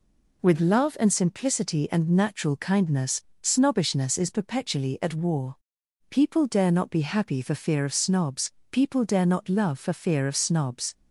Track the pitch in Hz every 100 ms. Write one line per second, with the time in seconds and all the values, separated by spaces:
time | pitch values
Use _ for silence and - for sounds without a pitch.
0 | _ _ _ _ 185 165 170 214 302 -
1 | 214 - 175 - 269 - 190 156 147 170
2 | 160 180 208 - 156 139 - 196 170 135
3 | 131 - _ - - - 277 214 160 139
4 | 135 - 180 - - 247 254 147 135 131
5 | 175 160 175 151 131 - _ _ _ _
6 | _ 254 294 330 277 202 185 175 - 165
7 | 147 214 208 135 123 151 - 151 139 -
8 | - 185 156 135 - - _ - 277 262
9 | 226 190 180 185 - 190 196 135 - 165
10 | 190 151 139 143 - 165 135 120 - -
11 | _